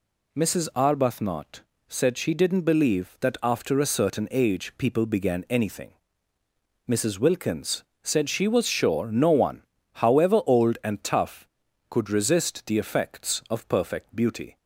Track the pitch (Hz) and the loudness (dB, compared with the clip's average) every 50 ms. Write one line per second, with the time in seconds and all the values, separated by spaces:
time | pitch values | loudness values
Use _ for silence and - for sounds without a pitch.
0 | _ _ _ _ _ _ _ 139 160 - - 185 156 - _ - 135 143 147 139 | _ _ _ _ _ _ _ -2 -2 0 0 -2 -4 -4 _ 0 2 2 2 2
1 | 131 123 - - 110 101 87 76 71 _ - - _ _ _ _ _ _ - - | 0 0 0 -2 -4 -4 -4 -6 -8 _ -20 -20 _ _ _ _ _ _ -6 0
2 | 143 127 120 - - 160 160 156 185 180 185 190 160 165 160 156 151 123 98 90 | 0 0 0 0 -4 -4 0 0 0 2 2 0 2 2 2 4 4 2 2 0
3 | 92 - _ _ - 131 123 - - 120 120 - - - 139 135 147 - - - | -2 -6 _ _ -2 -2 -2 -2 -2 -2 -2 -2 -2 -2 0 0 0 -2 0 0
4 | 110 95 - - 107 - - 131 127 110 95 90 - - _ - - 120 - 117 | 0 0 0 -4 -6 -2 0 2 2 2 2 -2 -6 -12 _ -4 -4 -2 0 0
5 | 113 113 107 101 92 92 87 90 90 _ 120 123 113 92 - - 64 52 _ _ | 0 0 0 0 0 0 -2 -2 -4 _ 0 0 0 -2 -4 -12 -16 -16 _ _
6 | _ _ _ _ _ _ _ _ _ _ _ _ _ _ _ _ _ - 120 - | _ _ _ _ _ _ _ _ _ _ _ _ _ _ _ _ _ -2 -2 0
7 | - 110 101 95 120 160 185 - - 117 87 78 87 - - - _ _ _ _ | 0 -4 -2 2 2 2 2 2 -2 -4 -4 -4 -6 -8 -8 -8 _ _ _ _
8 | _ - - 151 151 143 - - 185 214 226 247 220 - - - - 104 82 76 | _ -2 -2 -2 -2 -2 -2 -2 -2 0 0 0 0 -2 -2 0 0 0 0 0
9 | 95 113 107 117 147 170 160 127 98 76 64 - _ _ _ _ _ _ _ - | -4 -2 0 2 4 4 4 4 2 0 -2 -8 _ _ _ _ _ _ _ 0
10 | - 117 127 151 165 185 214 214 - - 127 120 117 117 117 - - 107 104 - | 2 4 4 4 4 4 2 2 4 4 4 4 4 2 0 -2 -4 -6 -6 -6
11 | - - - 117 87 - - - - _ _ _ _ _ _ _ _ _ - 123 | -4 -2 0 0 0 -2 -8 -20 -20 _ _ _ _ _ _ _ _ _ -4 -4
12 | 107 104 104 104 104 113 165 175 - - _ - _ - 107 107 98 - - 143 | -2 0 0 0 2 2 0 0 0 -4 _ -10 _ -2 -2 -2 -2 -2 -4 -4
13 | 92 _ - - - - - - _ _ 113 110 - _ - 98 87 - - 85 | -4 _ -10 -12 -8 -8 -8 -8 _ _ -8 -8 -4 _ -2 -2 -2 -2 -8 -10
14 | _ _ - 107 117 113 104 - 73 62 _ _ _ | _ _ -4 -2 -2 -2 -2 -6 -14 -14 _ _ _